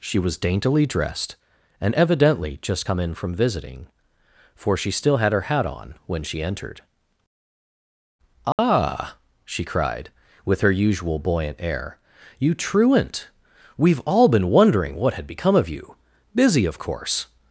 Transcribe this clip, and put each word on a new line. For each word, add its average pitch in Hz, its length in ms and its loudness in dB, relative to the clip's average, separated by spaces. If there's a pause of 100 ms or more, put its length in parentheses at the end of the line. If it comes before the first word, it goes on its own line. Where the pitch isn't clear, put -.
She - 140 -4
was 87 180 0
daintily 127 520 0
dressed, - 480 -6 (440)
and 101 140 0
evidently 143 680 2
just - 240 -4
come 90 160 -2
in 82 140 -4
from 87 200 -6
visiting, 82 540 -4 (640)
for 98 220 -2
she 98 160 -4
still 143 240 2
had 107 160 2
her 98 100 0
hat 135 240 -2
on 65 280 -12 (120)
when 82 160 -4
she 78 180 -8
entered. - 420 -8 (1600)
"Ah!" 135 680 0 (280)
she - 200 -8
cried, 64 460 -4 (340)
with 95 160 0
her 101 100 6
usual 92 480 0
buoyant 80 380 -2
air. 80 400 -8 (400)
"You 151 160 2
truant! 208 760 0 (460)
We've 156 260 2
all 220 280 4
been 98 220 4
wondering 113 440 4
what 120 200 0
had 73 100 -8
become 185 300 0
of 127 120 4
you. - 300 -12 (380)
Busy, 196 320 4
of 76 100 -6
course! - 480 -6 (260)